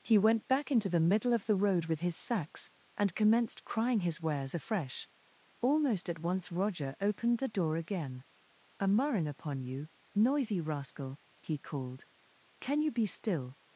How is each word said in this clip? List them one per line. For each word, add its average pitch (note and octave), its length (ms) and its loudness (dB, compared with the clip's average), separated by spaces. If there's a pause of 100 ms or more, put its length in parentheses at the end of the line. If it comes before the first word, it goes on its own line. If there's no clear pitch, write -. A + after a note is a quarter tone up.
He A3 140 4
went G#3+ 300 4
back C#4 240 0
into A3+ 180 2
the E3+ 100 4
middle G#3 340 4
of A#3 120 0
the G#3 100 2
road F#3 300 2
with D#3+ 140 -2
his F3 160 -2
sacks, - 560 -4 (260)
and G3+ 180 0
commenced A3 500 2
crying A3+ 360 0
his F3 180 -2
wares D3 360 -2
afresh. D#3+ 520 -4 (540)
Almost C4+ 480 0
at E3+ 100 -4
once F3 320 -2
Roger E3+ 480 -2
opened A3+ 380 0
the C4 100 -2
door E3 300 0
again. D#3 460 -4 (560)
"A D#3+ 80 0
murrain G#3 400 2
upon C#3+ 340 -4
you, C3 280 -6 (260)
noisy A3+ 440 2
rascal," C#3+ 600 -4 (220)
he D#3 160 -2
called; C3 480 -6 (540)
"can D4+ 220 -2
you D4+ 100 0
be A3+ 140 2
still?" C#3 520 -4 (180)